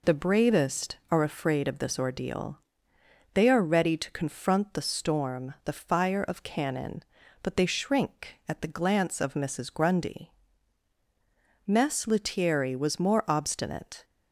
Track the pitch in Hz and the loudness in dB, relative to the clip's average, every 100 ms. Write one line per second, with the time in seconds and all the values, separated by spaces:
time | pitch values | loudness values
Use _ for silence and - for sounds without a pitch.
0 | - 147 175 208 233 208 135 - - - | 2 2 2 4 6 4 2 -2 -10 -12
1 | _ 165 151 - 165 147 139 135 131 - | _ 2 2 0 0 2 0 -4 -6 -2
2 | 131 127 127 - - 143 _ _ _ _ | -4 -4 -6 -6 -8 -12 _ _ _ _
3 | _ _ _ 190 233 254 165 165 165 160 | _ _ _ 2 4 4 4 4 4 0
4 | - - 151 - - 190 202 - - - | -4 -6 -6 -2 2 2 0 -4 -4 -4
5 | - 151 135 127 131 - - - - 165 | 0 0 -2 -4 -8 -8 -8 -8 -2 0
6 | 185 196 - 180 - - 139 131 - - | 2 0 -4 -6 -8 -4 -4 -4 -8 -10
7 | _ _ - _ - - 180 - - 277 | _ _ -20 _ -4 0 0 0 0 0
8 | - _ - - - 156 - 160 175 208 | 0 _ -20 -14 -10 -8 -8 -2 0 2
9 | 180 - 139 147 139 - 123 - 160 185 | 0 -2 -4 -2 -4 -6 -10 0 2 2
10 | - - - _ _ _ _ _ _ _ | -2 -10 -18 _ _ _ _ _ _ _
11 | _ _ _ _ _ _ - 214 285 - | _ _ _ _ _ _ 0 2 2 -2
12 | - 214 - - 175 147 131 127 151 - | 0 0 0 0 2 2 0 0 -2 0
13 | 180 220 - 156 151 - 82 - - - | 2 2 2 0 -2 -6 -6 -8 -12 -20
14 | _ _ _ | _ _ _